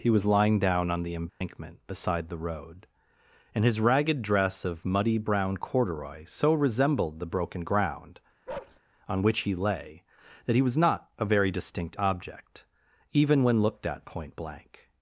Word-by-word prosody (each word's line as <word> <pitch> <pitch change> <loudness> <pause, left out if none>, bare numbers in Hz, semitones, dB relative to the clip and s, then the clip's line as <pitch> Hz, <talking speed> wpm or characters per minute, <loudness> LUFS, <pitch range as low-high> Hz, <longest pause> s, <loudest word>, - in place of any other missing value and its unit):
He 120 - +1
was 105 -3 +4
lying 105 +1 +4
down 90 -3 +1
on 85 0 -1
the 85 0 -6
embankment 85 +2 -9
beside 85 -2 -3
the 85 -2 -8
road, 80 +1 -9 0.7
and 105 - 0
his 115 -2 +3
ragged 135 +4 +3
dress 95 -2 +1
of 85 -2 -5
muddy 100 +4 +1
brown 100 -3 -1
corduroy 80 - -3
so 150 - +2
resembled 135 - +1
the 90 - -6
broken 90 0 -4
ground, 100 -1 -2 0.9
on 95 +1 -2
which 110 +1 +3
he 100 -2 -2
lay 100 +1 -4 0.4
that 120 - +1
he 130 - +6
was 130 +2 +1
not 170 0 +3
a 110 - -1
very 100 -2 +3
distinct 85 -2 -3
object, 95 -3 -4 0.5
even 145 -2 +5
when 120 -3 +4
looked 110 0 -1
at - - -5
point - - -11
blank. - - -13
100 Hz, 165 wpm, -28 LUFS, 90-115 Hz, 0.9 s, he